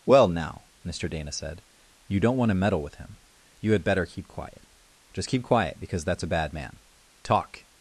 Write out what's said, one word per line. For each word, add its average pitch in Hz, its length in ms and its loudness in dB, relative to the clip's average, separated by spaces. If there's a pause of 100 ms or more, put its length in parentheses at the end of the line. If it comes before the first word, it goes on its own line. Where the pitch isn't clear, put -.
"Well, 123 240 8
now," 80 360 -4 (200)
Mister 85 240 -8
Dana 78 240 -6
said, 78 300 -12 (460)
"you 98 120 0
don't 117 180 2
want 120 120 2
to 101 60 2
meddle 92 260 2
with 71 140 -10
him; - 240 -18 (400)
you 107 140 2
had 87 100 2
better 95 220 0
keep - 240 -14
quiet; - 360 -16 (460)
just - 160 -8
keep 127 160 -2
quiet, 104 380 0
because 87 240 -6
that's 87 180 -2
a 82 100 -4
bad 80 220 -2
man. 73 280 -12 (420)
Talk! - 420 -2 (160)